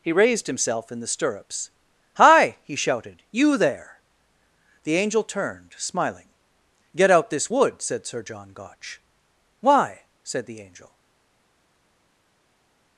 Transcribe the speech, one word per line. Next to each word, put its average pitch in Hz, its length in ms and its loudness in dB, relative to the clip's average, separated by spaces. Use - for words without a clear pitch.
He 165 100 -6
raised 208 360 2
himself 120 440 -4
in 120 80 -10
the 117 80 -10
stirrups. - 600 -6
"Hi!" 254 480 6
he 147 140 -10
shouted. 107 560 -6
"You 277 260 2
there!" 117 440 -2
The 151 100 0
Angel 208 300 0
turned 98 520 -8
smiling. 139 540 -6
"Get 185 160 4
out 170 200 4
this 147 200 -4
wood!" 220 320 0
said - 260 -8
Sir 117 180 -10
John 101 300 -16
Gotch. - 460 -18
"Why?" 214 460 2
said 123 240 -8
the 110 140 -16
Angel. 92 360 -20